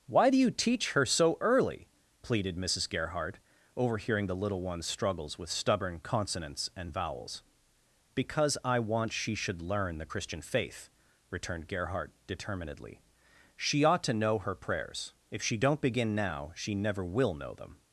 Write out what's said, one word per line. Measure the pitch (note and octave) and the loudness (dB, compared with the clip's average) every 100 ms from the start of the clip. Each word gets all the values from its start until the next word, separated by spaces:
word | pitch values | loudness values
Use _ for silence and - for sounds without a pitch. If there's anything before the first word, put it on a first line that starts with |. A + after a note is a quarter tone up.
| - | 4
"Why | B2 A#3 | 6 6
do | C4+ | 6
you | B3+ | 4
teach | - A3+ B3 - | 4 2 2 2
her | C#3 | 4
so | C3+ - E3 - | 4 6 4 4
early?" | G#3 B3+ A#2 - - _ _ _ | 4 4 2 -2 -14 _ _ _
pleaded | - A#2 F#2+ F2 | 0 0 2 -2
Missus | F#2 - - | -2 -2 -2
Gerhardt, | F2 D#2+ E2+ D#2+ - _ _ _ - | -2 -2 -2 -4 -8 _ _ _ -2
overhearing | B2 A2 - G#2 | 0 0 2 2
the | G2 | 2
little | F#2 G#2 F#2+ | 0 0 -2
one's | F2+ E2+ E2 | -2 -4 -6
struggles | - G#2 E2+ D2+ - | -2 -2 -2 -6 -8
with | E2+ | -6
stubborn | - - G#2 F#2+ E2+ | -2 2 2 0 -6
consonants | - A#2 G2+ F#2 D2+ C2+ - | -2 -2 0 -4 -6 -6 -8
and | - F2 | -6 -6
vowels. | F2 E2+ B1+ G1+ - _ _ _ _ _ _ _ | -4 -4 -6 -10 -14 _ _ _ _ _ _ _
"Because | - C3 - D3 - | -4 -2 0 0 0
I | B2+ B2 | 0 0
want | G#2+ A2+ A2+ | 2 0 0
she | - - | -2 -4
should | G#2+ - E2+ | -2 -4 -4
learn | E2+ G2+ F#2 D#2+ | -2 -2 0 -4
the | |
Christian | D#2+ G#2 - - | -6 -6 -6 -8
faith," | - B2+ D2 - - _ _ _ _ | -2 -2 -2 -10 -20 _ _ _ _
returned | F2+ - E2+ D#2 | -8 -6 -8 -6
Gerhardt | F#2+ E2+ F#2 D2+ _ - | -4 -4 -4 -8 _ -10
determinedly. | F#2+ - F#2 D#2+ C#2 A1 - _ _ _ - - - | -8 -6 -6 -6 -10 -14 -18 _ _ _ -20 -20 -6
"She | - D3 | 0 4
ought | D3+ F3 | 6 6
to | - | 2
know | A2 G#2+ A2 | 2 4 2
her | G2 | 0
prayers. | F#2 - E2+ A#1 - - _ _ | -6 -2 -2 -2 -10 -12 _ _
If | A2 | -6
she | - A2+ | -4 2
don't | C3 D3 | 2 4
begin | C3+ A#2 A2+ | 2 2 0
now | G#2+ G2 D2+ D2 | 0 0 -2 -8
she | - - | -8 -4
never | G2+ G#2 G2 | 0 0 0
will | F2+ G2+ B2 | -2 2 2
know | D2+ C2 | 0 -8
them." | G#1 G1+ - _ | -10 -16 -18 _